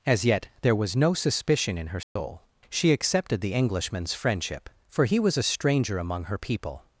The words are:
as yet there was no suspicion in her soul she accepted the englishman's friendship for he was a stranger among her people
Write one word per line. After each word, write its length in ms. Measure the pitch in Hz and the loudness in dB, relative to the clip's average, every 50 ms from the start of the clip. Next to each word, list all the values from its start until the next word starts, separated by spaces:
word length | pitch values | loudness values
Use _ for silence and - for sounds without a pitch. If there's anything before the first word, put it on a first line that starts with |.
| _ | _
as 200 | 139 127 101 117 | 2 2 4 4
yet 240 | 120 107 95 - - _ - | 2 2 2 0 -8 _ 0
there 140 | - 123 110 | 2 2 2
was 200 | 104 107 92 95 | 2 0 0 2
no 180 | 127 147 165 180 | 2 2 2 2
suspicion 640 | - - 151 - - - - 151 - - - 92 | 2 0 0 -2 0 2 0 2 2 2 -2 -4
in 100 | 85 80 | -4 -6
her 120 | 78 98 - | -6 -6 -8
soul 420 | - _ _ 101 76 - - - _ _ _ _ _ _ | -8 _ _ -6 -6 -6 -10 -14 _ _ _ _ _ _
she 220 | - - - 165 | -4 2 4 4
accepted 500 | 147 - - - - 185 - - - 98 | 4 4 2 0 0 0 0 0 -2 -2
the 120 | 98 98 92 | 0 -2 0
englishman's 600 | 127 131 113 98 90 - - - 92 87 - - | 2 2 2 2 -2 -2 -2 -4 -4 -4 -4 -6
friendship 560 | - - 127 107 92 - - - - _ - _ _ _ _ | -2 0 0 0 0 -4 -6 -8 -10 _ -18 _ _ _ _
for 160 | - - 139 | 0 0 2
he 140 | 113 196 233 | 2 2 2
was 180 | 214 196 160 | 2 2 2
a 60 | 135 117 | 2 0
stranger 540 | - - - - 143 143 139 120 - 101 | -2 -2 0 0 2 2 2 0 0 -2
among 280 | 90 87 87 87 87 82 | -4 -2 -4 -4 -6 -4
her 120 | 82 104 | -6 -6
people 460 | - - - 120 101 - 78 67 64 _ _ _ _ | -6 -4 -4 -4 -4 -4 -10 -10 -12 _ _ _ _